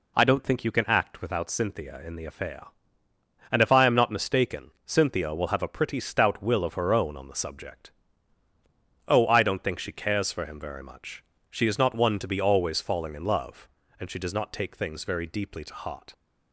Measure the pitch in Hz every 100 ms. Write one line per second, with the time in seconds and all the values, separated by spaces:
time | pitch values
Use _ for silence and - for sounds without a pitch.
0 | _ - 120 135 - 127 117 117 110 107
1 | - - 85 87 85 - 107 - 69 71
2 | 82 82 80 - 90 67 - _ _ _
3 | _ _ _ _ - 117 113 131 131 120
4 | 120 104 - 131 127 73 62 _ - -
5 | 151 95 78 80 87 101 87 - 151 -
6 | - - 110 - 101 113 85 92 87 113
7 | 80 71 67 67 76 71 69 - - _
8 | _ _ _ _ _ _ _ _ _ _
9 | - 139 117 117 104 98 98 90 - -
10 | 104 104 98 - 78 76 73 69 67 64
11 | - - _ _ _ - 113 104 131 113
12 | 117 104 95 95 98 98 87 78 - 90
13 | 80 76 90 92 62 - - _ _ _
14 | 90 95 90 101 - - 98 - 90 78
15 | - 87 85 104 98 - 76 - - 69
16 | - _ _ _ _